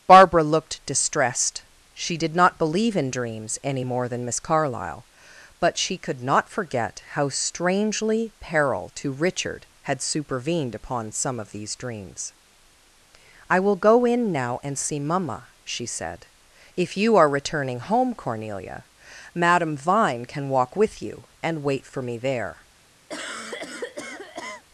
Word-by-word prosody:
Barbara 185 -3 +12
looked 155 +1 -1
distressed. - - +2 0.3
She 175 - -3
did 165 0 -2
not 180 +1 +6
believe 185 +8 +1
in 140 -7 0
dreams 115 -3 -5
any 135 -1 -3
more 125 0 -3
than 120 0 -6
Miss 120 -1 -2
Carlyle, 155 -8 -1 0.5
but - - +3
she 190 - 0
could 155 -7 -7
not 135 +3 +3
forget - - -4
how 145 -1 0
strangely 210 +9 0
peril 150 -4 0
to 145 - -5
Richard 170 +7 -2 0.2
had 140 -2 -3
supervened 140 -2 -2
upon 110 0 -7
some 130 -1 -2
of 105 -1 -13
these 105 +1 -8
dreams. 110 -7 -9 1.2
"I 175 +1 +6
will 205 +2 +3
go 220 +6 +6
in 240 -2 +2
now 125 -6 -2
and 140 -1 -6
see 150 0 -2
mamma," 165 +2 -3 0.2
she - - -5
said. - - -7 0.5
"If 180 0 -2
you 215 +2 +5
are 155 - +9
returning 140 -3 -2
home, 240 - +1
Cornelia, 110 - -9 0.5
Madame 170 -2 +4
Vine 170 - +2
can 140 +2 -7
walk 130 +1 +1
with 215 +1 +1
you, - - -11 0.2
and 160 -2 -3
wait 135 -2 -1
for 135 - -9
me 120 -2 -6
there." 130 -1 -4
145 Hz, 140 wpm, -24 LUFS, 125-180 Hz, 1.2 s, Barbara